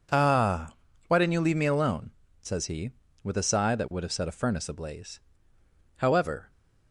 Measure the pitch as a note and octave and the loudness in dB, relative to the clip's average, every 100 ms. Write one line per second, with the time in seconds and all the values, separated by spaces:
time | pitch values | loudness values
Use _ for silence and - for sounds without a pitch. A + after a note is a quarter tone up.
0 | _ C#3+ C#3+ C3+ G#2+ E2+ D#2 - _ _ | _ 2 4 4 4 0 -6 -18 _ _
1 | _ F3 E3+ E3+ E3 D#3+ D3+ C#3+ D3+ E2+ | _ 2 4 2 2 2 2 2 0 -2
2 | - _ _ _ - F#2 - D#2+ G#2+ - | -8 _ _ _ -6 -4 -4 -6 -8 -10
3 | _ _ G2 G2 F#2 G#2 G#2+ A2+ D#2+ F2+ | _ _ -4 -2 0 2 2 0 -2 -4
4 | F2 - E2 - B2 F#2+ - D#2+ D#2+ D2+ | -4 -4 -4 -2 -2 -2 -6 -10 -10 -12
5 | F#2 - _ _ _ _ _ _ _ _ | -16 -20 _ _ _ _ _ _ _ _
6 | B2+ E3 F#2 C#2 - _ _ _ _ | 2 2 0 -6 -10 _ _ _ _